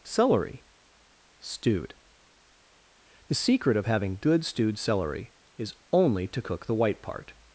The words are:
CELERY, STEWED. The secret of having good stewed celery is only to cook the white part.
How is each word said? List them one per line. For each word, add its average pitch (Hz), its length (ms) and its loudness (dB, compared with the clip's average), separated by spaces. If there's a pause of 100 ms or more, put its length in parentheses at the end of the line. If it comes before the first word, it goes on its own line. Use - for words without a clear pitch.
CELERY, - 600 2 (720)
STEWED. - 540 -2 (1300)
The 151 60 0
secret 240 420 2
of 101 100 0
having 101 360 0
good 160 240 2
stewed 110 340 0
celery 98 540 -2 (240)
is 110 180 -8 (180)
only 123 360 4
to 127 140 -6
cook - 260 -6
the 113 100 -2
white 107 260 0
part. - 320 -12 (200)